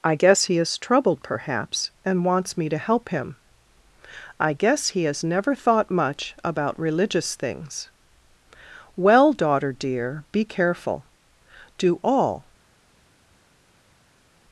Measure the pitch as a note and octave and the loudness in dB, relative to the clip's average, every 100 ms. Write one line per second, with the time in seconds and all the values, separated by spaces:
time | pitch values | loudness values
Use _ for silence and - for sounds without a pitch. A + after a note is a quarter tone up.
0 | E3 D#3 F3+ G3 - E3+ E3 - - B3+ | 0 4 6 6 2 0 0 -4 0 2
1 | G#3+ D3+ - G#2+ - A#2 - - - _ | 2 -2 -6 -8 -4 -6 -4 -8 -8 _
2 | F#3+ F#3 F3+ F#3 F#3 - D#3 D#3 - A#3 | -2 0 2 0 -2 -6 -4 -4 0 -2
3 | - D3 B2 - _ _ _ _ _ _ | 0 -6 -6 -14 _ _ _ _ _ _
4 | - - - - D#3 C#3+ G#3 D4 - F#3+ | -20 -20 -20 -2 -2 2 2 2 -2 -2
5 | D#3+ C#3+ D#3+ F3 A#3+ C4+ - A3+ G#3 F3+ | -2 -2 -2 0 0 0 2 2 2 0
6 | C#3 C#3+ - - E3+ D#3 C#3+ - D#3+ D#3+ | 0 -4 -12 -6 -6 -2 -4 -2 -2 0
7 | G#3+ F3+ - - C3 D2+ D3+ - - _ | 0 0 -4 -6 -6 -8 -10 -12 -14 _
8 | _ _ _ _ _ - - - - - | _ _ _ _ _ -20 -20 -20 -16 0
9 | F#3+ A#3+ D4 B3 D#3 C#3 C#3 B2+ C#3 B2+ | 6 8 6 4 0 0 -2 -4 -4 -4
10 | A#2+ D3+ - G#3 G#3+ - F3 F3 - F2+ | -4 -8 -4 -4 -2 0 0 0 -6 -8
11 | - _ _ _ _ - - - F#3 F3 | -10 _ _ _ _ -20 -20 -2 0 0
12 | G#3+ C4 D3 D#2 - _ _ _ _ _ | 0 2 0 -4 -14 _ _ _ _ _
13 | _ _ _ _ _ _ _ _ _ _ | _ _ _ _ _ _ _ _ _ _
14 | _ _ _ _ _ | _ _ _ _ _